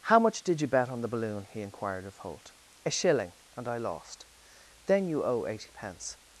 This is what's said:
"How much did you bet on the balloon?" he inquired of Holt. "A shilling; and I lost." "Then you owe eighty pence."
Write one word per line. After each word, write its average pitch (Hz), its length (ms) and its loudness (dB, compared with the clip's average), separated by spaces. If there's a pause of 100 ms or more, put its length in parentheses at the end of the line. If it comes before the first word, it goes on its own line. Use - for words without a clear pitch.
"How 226 140 8
much 226 240 4
did 165 180 2
you 147 60 2
bet 127 220 4
on 123 120 -6
the 117 60 -2
balloon?" 110 380 -4
he 110 160 -10
inquired 98 440 -6
of 98 120 -14
Holt. - 360 -12 (320)
"A 156 60 0
shilling; 120 420 2 (220)
and 120 120 -8
I 120 100 -4
lost." 98 480 -8 (640)
"Then 196 200 2
you 147 160 -2
owe 110 220 0
eighty 107 280 -8
pence." - 440 -12 (240)